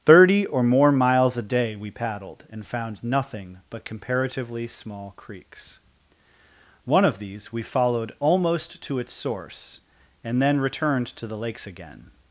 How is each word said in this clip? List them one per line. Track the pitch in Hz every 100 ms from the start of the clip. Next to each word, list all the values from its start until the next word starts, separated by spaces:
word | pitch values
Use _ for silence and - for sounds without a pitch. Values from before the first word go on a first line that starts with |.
Thirty | - 165 185 202
or | 202 131
more | 120 127 147
miles | 139 127 127 127 117
a |
day | 104 123 117
we | 104 104
paddled, | - 117 104 95 - -
and | 110
found | - 120 117 104
nothing | 117 135 - 110 92 92 _
but | 113
comparatively | - 110 - 127 131 - 120 117 117
small | - 110 101 98
creeks. | - - 98 - - - - _ _ _ _ _ _ _ _ _ _
One | - 156
of | 175 101
these | 101 101 -
we | 117
followed | 113 135 123 120 113 -
almost | 147 185 175 170 - -
to | - 135
its | 120
source, | - 139 104 82 - - - _ _ _ _
and | 117 123
then | 139 143
returned | 135 - 151 135 120
to | - 113
the | 107
lakes | 117 107 -
again. | 87 80 57 58 _ _